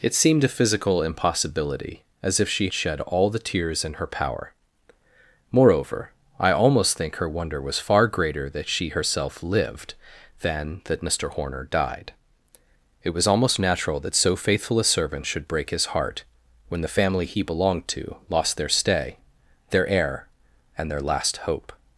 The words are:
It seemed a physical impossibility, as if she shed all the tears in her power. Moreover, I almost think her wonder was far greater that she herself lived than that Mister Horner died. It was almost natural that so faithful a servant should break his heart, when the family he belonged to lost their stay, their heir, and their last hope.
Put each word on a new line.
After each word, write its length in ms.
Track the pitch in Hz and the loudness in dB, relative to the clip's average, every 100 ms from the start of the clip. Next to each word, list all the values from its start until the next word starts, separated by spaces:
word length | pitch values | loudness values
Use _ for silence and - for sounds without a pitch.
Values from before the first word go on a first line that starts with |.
It 140 | - | 0
seemed 280 | - 160 156 | 4 4 6
a 40 | 147 | 4
physical 560 | - 113 104 101 90 | 4 2 2 2 2
impossibility, 960 | 80 80 87 - 80 78 73 69 - - _ _ | 0 0 0 0 -2 -2 -4 -4 -8 -12 _ _
as 160 | 95 95 | -2 0
if 100 | 101 | 0
she 200 | - 95 | 0 -2
shed 300 | - 90 76 | -2 -4 -4
all 300 | - 90 101 | -2 2 2
the 80 | 110 | 0
tears 440 | - 95 82 78 | -2 -2 0 -2
in 120 | 78 | -4
her 120 | 76 82 | -6 -8
power. 460 | - 69 53 - _ _ _ _ _ _ _ _ _ _ | -4 -4 -4 -10 _ _ _ _ _ _ _ _ _ _
Moreover, 600 | 123 127 78 69 - - _ _ - | 6 6 6 0 -8 -10 _ _ 0
I 140 | 92 | 2
almost 460 | 92 123 135 95 - | 6 6 6 2 0
think 180 | 95 - | -4 -4
her 120 | 85 | -4
wonder 340 | 82 82 76 | -4 -4 -6
was 160 | 69 - | -4 -6
far 280 | - 104 113 | 2 4 4
greater 440 | - 80 73 69 | 2 -2 -2 -6
that 180 | 76 76 | -6 -4
she 220 | - 82 | -4 -2
herself 520 | 82 78 - 80 - | -2 -2 -2 -4 -6
lived 520 | 85 101 65 - - - - - - - | -2 0 0 -6 -16 -18 -20 -20 -20 -6
than 400 | 87 76 76 80 | -4 -2 -6 -8
that 180 | - 78 | -4 -4
Mister 260 | 78 - 71 | -2 -4 -4
Horner 380 | 73 71 65 - | -4 -6 -6 -2
died. 460 | 82 67 - - - _ _ _ _ _ _ _ _ | 0 0 -4 -14 -20 _ _ _ _ _ _ _ _
It 100 | - | -4
was 120 | 85 104 | 0 4
almost 320 | 101 127 - | 4 4 2
natural 420 | 95 90 - 73 | 0 0 -2 -4
that 140 | - | -2
so 220 | - 95 92 | 2 2 2
faithful 420 | - 104 - 113 | 0 0 2 0
a 60 | |
servant 400 | 107 - 78 71 | 2 0 -2 -4
should 240 | - 82 73 | -6 -6 -4
break 220 | 78 69 | -4 -2
his 160 | 82 - | -4 -2
heart, 380 | 85 64 - - _ _ _ - | -2 -2 -6 -16 _ _ _ -8
when 140 | 87 | -6
the 140 | 80 - | 0 2
family 280 | 98 92 | 2 2
he 180 | 85 104 | -2 -2
belonged 460 | 92 80 95 87 - | -2 2 2 0 -4
to 280 | - - - - | -8 -8 -14 -2
lost 300 | 82 - - | 0 0 -4
their 100 | 73 | -2
stay, 480 | - - 87 65 - _ _ _ _ _ | 0 2 0 -2 -12 _ _ _ _ _
their 180 | 95 78 | 0 2
heir, 380 | 95 76 65 - _ _ _ _ - | 2 0 -4 -12 _ _ _ _ -8
and 160 | 80 | -4
their 100 | 73 | -4
last 380 | 69 69 - - | -2 -2 -2 -4
hope. 320 | - 78 - - _ | -4 -4 -6 -20 _